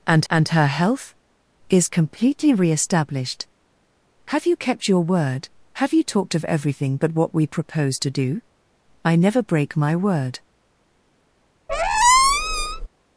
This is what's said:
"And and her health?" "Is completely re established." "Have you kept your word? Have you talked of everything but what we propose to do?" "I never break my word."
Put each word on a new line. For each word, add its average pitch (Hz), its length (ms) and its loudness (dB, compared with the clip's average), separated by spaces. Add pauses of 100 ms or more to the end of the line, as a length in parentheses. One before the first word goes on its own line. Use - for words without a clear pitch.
"And 160 240 4
and 160 180 2
her 160 200 2
health?" 175 460 -2 (540)
"Is 185 220 2
completely 254 640 0
re 180 180 2
established." 147 720 -4 (800)
"Have 302 180 -4
you 349 100 2
kept - 320 -4
your 180 140 4
word? 160 480 -2 (240)
Have 269 180 -2
you 320 120 2
talked 190 300 -2
of 165 120 -2
everything 143 500 -2
but 160 180 -2
what 160 200 -2
we 156 120 2
propose 147 540 -4
to 139 100 -4
do?" 139 320 -4 (600)
"I 170 120 4
never 208 260 4
break 151 340 -2
my 151 200 0
word." 165 440 -2 (2750)